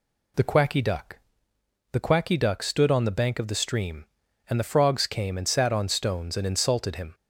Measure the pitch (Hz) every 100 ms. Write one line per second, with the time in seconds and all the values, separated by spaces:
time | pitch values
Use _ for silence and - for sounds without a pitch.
0 | _ _ _ - - 151 143 143 113 82
1 | - - _ _ _ _ _ _ _ -
2 | - 160 - 170 117 92 - - 147 131
3 | 113 95 123 120 110 104 - 117 92 76
4 | - _ _ _ - 120 110 151 143 135
5 | - - 98 92 95 - 123 110 101 -
6 | 110 90 85 101 98 92 - 123 101 87
7 | 85 -